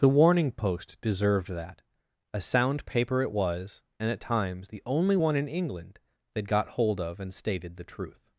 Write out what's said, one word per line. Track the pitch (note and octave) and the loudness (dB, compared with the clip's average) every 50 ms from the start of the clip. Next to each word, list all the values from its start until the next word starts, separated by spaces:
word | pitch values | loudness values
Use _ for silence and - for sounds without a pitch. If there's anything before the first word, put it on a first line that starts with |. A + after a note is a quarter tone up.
The | - C3+ C#3 C#3+ | 6 6 6 8
Warning | D#3 E3+ F3 F3 D#3+ C3+ | 6 8 6 4 2 0
Post | - - G#2+ G2 F2+ E2+ - - - _ | -2 0 0 0 0 -2 -6 -14 -20 _
deserved | - A2+ G2+ F2+ G2+ G#2 G2+ G2 F2+ | -2 -2 0 2 4 4 4 2 0
that: | - F2+ E2+ E2 F2+ F#2 _ _ _ _ _ _ _ _ _ _ _ - | -4 -6 -6 -8 -8 -12 _ _ _ _ _ _ _ _ _ _ _ -8
a | G#2 | -6
sound | - - - B2 B2 C3 C#3+ - - | -4 0 2 2 2 2 0 -2 -6
paper | - - A#2+ A#2+ - C3 B2+ | -2 0 0 0 2 0 0
it | C3 - | 0 0
was, | - G#2 F#2+ F2 E2+ F2+ F#2 G2+ - - _ _ _ _ | 0 0 0 0 0 -2 -6 -10 -14 -20 _ _ _ _
and | A2 A2+ | -4 -4
at | A#2 G2 | -4 -4
times | - - A#2+ A2 G2+ F#2 F2+ F#2 G2 | -4 -2 0 0 0 -2 -4 -8 -10
the | - - - _ | -12 -14 -12 _
only | - C3 D#3 F3+ G3 G3 | -2 0 0 2 2 2
one | F#3+ D#3+ D#3 D3+ | 2 2 2 0
in | C#3+ D3 | 0 -2
England | C3 D3 F3+ F#3 C#3+ F#2+ E2+ E2+ F#2 - - _ _ _ _ _ _ | -4 -4 -4 -4 -4 -6 -8 -10 -12 -18 -20 _ _ _ _ _ _
that | _ A2 G2+ G2+ | _ -6 -2 2
got | G#2+ G#2 G#2 - | 0 0 0 0
hold | - - A#2 G#2+ G#2 F#2+ | -2 0 0 2 2 0
of | F2 E2+ F2 G2 | -4 -6 -6 -8
and | G2 F#2+ | -10 -10
stated | F#2 - - A2 G2 F2+ F2+ E2+ F2 | -10 -6 -4 -4 -4 -4 -6 -8 -12
the | F2+ F2 | -12 -14
Truth. | - - - F#2+ D#2+ - _ _ _ _ | -14 -10 -10 -10 -10 -10 _ _ _ _